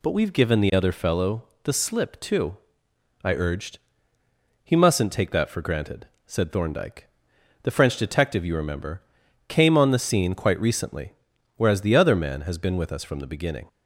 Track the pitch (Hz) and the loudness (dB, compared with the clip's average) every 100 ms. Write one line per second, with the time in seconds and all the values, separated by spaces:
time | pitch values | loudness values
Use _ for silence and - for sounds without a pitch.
0 | 151 190 214 170 117 113 101 95 92 - | -2 0 0 2 2 4 4 2 0 -2
1 | 87 85 92 113 - _ - 139 - 226 | -2 0 -2 -4 -10 _ -6 -4 -4 -4
2 | 165 - - 196 82 95 _ _ _ _ | -6 -8 -4 -2 -2 -8 _ _ _ _
3 | _ _ 95 82 87 90 - - _ _ | _ _ -4 -2 -2 -4 -8 -18 _ _
4 | _ _ _ _ _ _ _ 165 175 - | _ _ _ _ _ _ _ 6 6 4
5 | 107 - 92 87 73 87 82 78 76 - | -2 -2 -2 -2 -2 -6 -4 -4 -4 -12
6 | - _ _ - 85 98 80 - - - | -16 _ _ -4 -2 -2 -4 -6 -10 -14
7 | _ _ _ _ _ _ 127 - 131 - | _ _ _ _ _ _ -4 2 2 2
8 | 110 - 139 104 85 82 76 73 73 82 | 0 2 0 0 -2 -4 -4 -8 -10 -12
9 | _ _ _ _ _ - 160 160 139 127 | _ _ _ _ _ 4 6 6 4 2
10 | - 107 90 92 104 92 113 - - 71 | 0 0 0 0 0 2 0 -2 -6 -8
11 | 67 _ _ _ _ _ 113 98 104 127 | -12 _ _ _ _ _ 0 2 4 4
12 | 180 98 73 69 80 82 95 90 80 67 | 4 2 0 -6 -6 -4 -2 -2 -4 -8
13 | - 71 67 76 85 67 - _ | -8 -10 -10 -8 -6 -8 -12 _